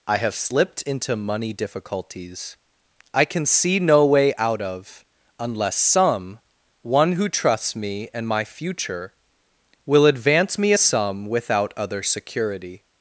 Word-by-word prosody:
"I - - +1
have - - -3
slipped - - -1
into 135 -4 -4
money 105 +1 -5
difficulties 95 -3 -10 0.6
I - - +4
can 165 -4 -4
see 180 +6 +4
no 150 -4 +5
way 140 -1 +4
out 110 -1 -2
of, 95 -1 -10 0.4
unless 110 -5 -4
some 105 - +2 0.4
one 145 +9 +2
who 200 +4 -1
trusts 110 - 0
me 105 +1 -7
and 115 -1 -7
my 110 0 -1
future 150 - -8 0.7
will 145 +1 +5
advance 150 - +3
me 205 0 +3
a 205 - +6
sum 105 - +2
without 110 -3 -2
other 100 -1 -6
security. 95 -4 -4
115 Hz, 140 wpm, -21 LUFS, 100-150 Hz, 0.7 s, a